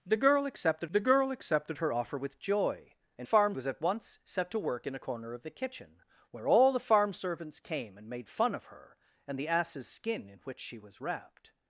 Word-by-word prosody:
The 220 +4 +3
girl 280 +3 +6
accepted 165 - 0
the 205 +6 +2
girl 265 +3 +5
accepted 155 - -1
her 155 -3 0
offer 120 +4 -2
with 135 0 -8
joy, 200 +1 -1 0.2
and - - -10
farm 205 -2 +5
was 130 -6 -5
at 135 - -4
once 190 +7 0
set 180 -1 -1
to 220 - -1
work 125 - -3
in 135 - -4
a - - -8
corner 115 -3 -7
of 120 - -11
the 155 - -8
kitchen, 260 +5 -8 0.3
where - - -9
all 265 +1 +8
the 250 - 0
farm 210 -4 +5
servants 170 -5 -4
came 115 - -6
and 105 +1 -17
made 120 -2 -9
fun - - +1
of - - -11
her, - - -20 0.3
and 140 -1 -5
the 145 +3 -4
ass's 165 -5 +1
skin 225 - -3
in 100 -2 -21
which 130 +4 -11
she 120 - -5
was 105 -2 -18
wrapped. - - -7
165 Hz, 225 wpm, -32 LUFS, 130-215 Hz, 0.3 s, all